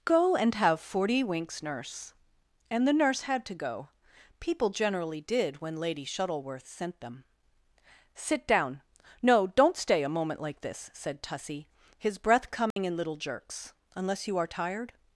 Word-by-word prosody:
Go 345 +2 +6
and 230 -6 +3
have 165 -7 +5
forty 205 +10 +1
winks, 165 -7 -4
nurse." 145 -6 -8 0.6
And 235 +3 +3
the 290 - +5
nurse 275 -3 +4
had 260 -3 -2
to 195 - -8
go; 170 - -7 0.5
people 340 - 0
generally 180 -7 -1
did 155 - -1
when 160 0 -6
Lady 160 -3 -4
Shuttleworth 140 -6 -4
sent 175 -1 -9
them. 120 +2 -13 0.9
"Sit 300 -2 -2
down 140 -8 +3 0.4
no 240 -5 +7
don't 270 - +6
stay - - +3
a 145 +3 -2
moment 160 -3 -2
like 150 -2 -7
this," - - -8
said 145 -2 -8
Tussie, 150 -1 -8 0.3
his 210 -3 -1
breath 230 +5 +4
coming 220 -5 -1
in 175 -2 -2
little 165 -2 -3
jerks, 150 - -8 0.2
"unless 195 +2 -3
you 200 -3 -1
are 170 -1 +1
tired? 190 +9 -5
185 Hz, 160 wpm, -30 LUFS, 155-230 Hz, 0.9 s, no